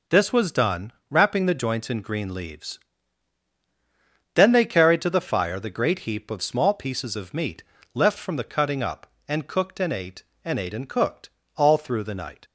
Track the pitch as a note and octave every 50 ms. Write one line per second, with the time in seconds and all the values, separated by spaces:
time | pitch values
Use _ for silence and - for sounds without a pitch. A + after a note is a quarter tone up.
0 | _ _ E3 F#3+ G3+ - - A#3+ G#3+ E3 - - A#2 G2+ F2+ F2 G2 A2+ _ _
1 | _ _ C#3 D#3 G3 G3+ - G3 F#3 F3+ F3 C3 A#2+ A2+ A2+ A2+ G#2+ - A#2+ A2
2 | G2 - G#2+ G#2+ G#2 F#2+ F#2 F#2 F2+ E2 D2+ D2 - - - _ _ _ _ _
3 | _ _ _ _ _ _ _ _ _ _ _ _ _ _ _ _ _ _ _ _
4 | _ _ _ _ _ _ _ D#3 F#3 A#3 A#3+ A#3+ A#3 - - E3+ D#3+ E3 E3+ E3
5 | - F3 E3 F#3 - - - G2 F2 E2+ F2+ F#2+ G2+ G#2+ F#2 - A#2 D3 F#3 -
6 | - A#2+ G#2+ G#2 _ - A2 F#2+ - - - B2 C#3+ F#3+ G#3 - - C#3 B2+ -
7 | - A2+ - G#2+ F#2+ - - D#3 E3 G#2+ D#2+ - - _ _ _ _ _ _ A#2+
8 | D3+ G#3 - - - - E3 C3+ A#2 _ - - D3 C#3+ C#3+ C3+ A#2+ F2+ D2+ _
9 | - _ _ _ _ - D3 D#3 C#3+ - - F#3+ F3+ F#3 _ - F#3 E3+ B2+ G2
10 | F#2 F#2+ F#2+ - _ _ _ _ _ E3 D#3 A2 F#2+ F2+ G2 A2+ C#3 - - B3
11 | A3+ - - _ - - _ _ _ _ _ - D3 D3 D#3 D3+ - - B2 A2
12 | G2+ G#2 G#2 F#2+ E2 D2+ D2 _ - _